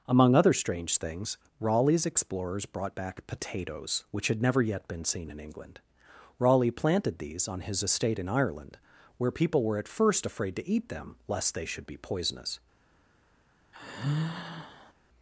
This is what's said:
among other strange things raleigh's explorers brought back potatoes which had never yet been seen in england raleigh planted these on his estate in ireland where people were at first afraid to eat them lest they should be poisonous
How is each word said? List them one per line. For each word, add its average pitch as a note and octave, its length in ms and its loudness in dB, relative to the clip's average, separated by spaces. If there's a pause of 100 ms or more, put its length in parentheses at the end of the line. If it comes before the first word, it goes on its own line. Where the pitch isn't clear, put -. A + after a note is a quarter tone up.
among B2+ 260 8
other E3 200 8
strange F2 440 -2
things E2+ 400 -6 (220)
raleigh's C3+ 480 4
explorers F#2+ 580 -4
brought F#2+ 300 -6
back F#2 320 -8
potatoes - 840 -6
which - 180 -4
had A2 120 2
never B2+ 200 4
yet G#2+ 260 -2
been E2 180 -8
seen E2 240 -4
in D2 100 -12
england D2+ 400 -14 (600)
raleigh B2 320 6
planted D#3 480 0
these D#2 280 -6
on F#2+ 140 -6
his G2 220 -4
estate A2 340 0
in F2+ 120 -4
ireland G2 500 -2 (380)
where B2 140 0
people - 320 2
were A2 140 0
at G#2 100 -4
first - 380 2
afraid F#2+ 300 -4
to - 120 -6
eat A3 220 -2
them - 280 -10 (100)
lest - 260 -2
they E2 120 -6
should - 200 -10
be C#2+ 120 -12
poisonous - 640 -6 (2500)